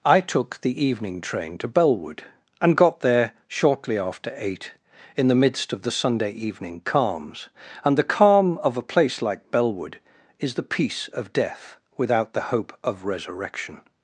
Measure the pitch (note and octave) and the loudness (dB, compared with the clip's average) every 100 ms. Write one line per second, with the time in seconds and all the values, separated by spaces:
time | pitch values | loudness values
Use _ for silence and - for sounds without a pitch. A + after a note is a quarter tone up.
0 | D3+ F3 F3+ C3 B2 - B2+ C#3 C#3+ A2 | 6 4 4 -2 -2 -6 -6 -2 -2 -2
1 | G#2+ F2+ - G#2 D#2+ F2 - E3+ E3 G#2+ | -6 -8 -6 -6 -6 -8 -2 2 4 2
2 | D#2 D#2 - _ _ _ E3 E3 F3 - | -4 -14 -18 _ _ _ 2 6 4 4
3 | C3 A#2+ A#2 _ _ - D3+ C3 - G#2+ | 2 2 0 _ _ 0 0 0 -2 -4
4 | F#2 - A#2 - G#2 F#2 - - _ _ | -4 -6 -12 -6 -6 -6 -12 -18 _ _
5 | - - C3 B2+ C3+ B2+ - G2+ A2+ - | -10 0 4 4 4 2 -6 -6 -4 -2
6 | C3 A2+ G#2 G#2+ G#2+ G2 F2 E2+ - D3 | -2 0 -2 -4 -10 -8 -12 -8 -2 0
7 | A#2 E2 D2+ - - _ - - C#3+ C#3 | 0 -2 -10 -16 -18 _ -20 -4 0 2
8 | - - G#3 G3+ F#3+ E3+ D3+ A#2+ - F3+ | 0 6 8 8 4 2 -2 -2 0 2
9 | C#3 - A2 F#2+ _ A#2+ A#2+ F#2+ D#2+ - | 2 0 -4 -4 _ 0 0 -2 -10 -12
10 | _ _ _ _ C#3 - - - C3 - | _ _ _ _ -4 -4 -6 -2 -2 -4
11 | - - G2+ - G#2 - - - _ - | -8 -10 -4 -2 -2 -6 -18 -20 _ -6
12 | A#2+ A2+ G#2+ G#2+ - A#2+ G2 - - G2 | 0 0 0 -4 -2 -4 -4 -6 -6 -4
13 | F#2+ F#2 F#2+ F2+ F#2+ - - D2+ _ _ | -6 -6 -8 -8 -8 -8 -12 -14 _ _